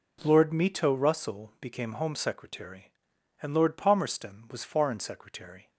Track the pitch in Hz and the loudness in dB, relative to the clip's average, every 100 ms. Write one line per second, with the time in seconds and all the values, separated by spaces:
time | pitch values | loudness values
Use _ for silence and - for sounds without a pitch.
0 | _ _ 151 156 160 160 185 - 147 135 | _ _ 6 6 6 2 0 2 0 2
1 | 143 165 - 101 107 _ 127 - 117 113 | 0 0 -6 -10 -16 _ -10 -8 -8 -4
2 | 156 143 131 - - - 92 95 - _ | -6 -2 -4 -4 -14 -14 -14 -16 -20 _
3 | _ _ _ _ 143 151 160 160 196 202 | _ _ _ _ -4 2 2 2 2 2
4 | 143 - 104 101 117 120 - 156 147 110 | 2 -6 -10 -16 -14 -14 -4 0 0 -2
5 | - 101 - - 90 92 _ | -8 -12 -16 -18 -16 -20 _